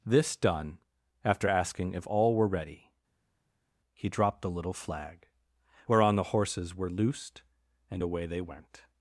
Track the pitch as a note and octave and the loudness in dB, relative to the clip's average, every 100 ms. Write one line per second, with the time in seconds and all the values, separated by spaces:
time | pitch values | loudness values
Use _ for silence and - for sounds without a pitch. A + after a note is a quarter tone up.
0 | G#2+ C3 D#3+ - G2+ D#2+ D2+ E2 _ _ | 4 2 2 0 0 0 -6 -12 _ _
1 | _ _ G#2 G2+ G2+ F#2 F2 - F#2 F#2 | _ _ 0 2 2 2 0 -4 -4 -6
2 | - G#2 A2+ A2+ G#2+ F#2 D#2 F#2 _ _ | -2 2 4 4 2 0 -6 -14 _ _
3 | _ _ _ _ _ _ _ _ _ _ | _ _ _ _ _ _ _ _ _ _
4 | G2+ - G#2 - F#2+ F2 F2 F#2 - D2+ | -6 2 0 0 -6 -4 -6 -8 -8 -8
5 | D2+ E2+ _ _ _ _ _ - - A2 | -8 -16 _ _ _ _ _ -18 2 4
6 | G#2 G2+ F2+ A2 G2+ - E2+ F#2 F2+ F2+ | 6 4 2 0 0 -4 -8 -6 -6 0
7 | A2+ D3 - - _ _ _ _ _ F#2 | 0 -2 -12 -20 _ _ _ _ _ -6
8 | F2 F2 E2+ E2+ F2 D2 _ - _ _ | -4 -4 -4 -6 -6 -12 _ -20 _ _